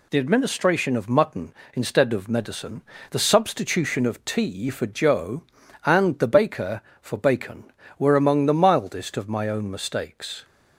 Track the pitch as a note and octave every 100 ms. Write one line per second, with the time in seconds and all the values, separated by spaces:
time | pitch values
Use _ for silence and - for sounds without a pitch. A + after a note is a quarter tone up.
0 | _ C#3+ C3 A#3 C4 - F3+ B2+ - B2
1 | G2+ C3 D#3 F#2 E2 - - - A#2 -
2 | B2 A2 G2 A#2 G#2+ - - A2 _ -
3 | - C3+ - G#3 A3 - F#3+ F#3 C#3+ C#3
4 | B2 G#2 - - G3 F#2 B2+ - A2 G#2
5 | D3+ A2 E2+ C#3 _ _ _ - - F3
6 | G3 - B2 G3 G#3+ - F#2 A2+ _ _
7 | - A2 C#3 B2+ - E2+ - _ - -
8 | C#3 C#3+ C#3+ D3 C#3+ D3+ F#3 D#3+ F#2+ F#2+
9 | - - G#2 G#2+ G#2+ G#2+ G2+ F#2+ - A2
10 | D#2+ _ - - - _ _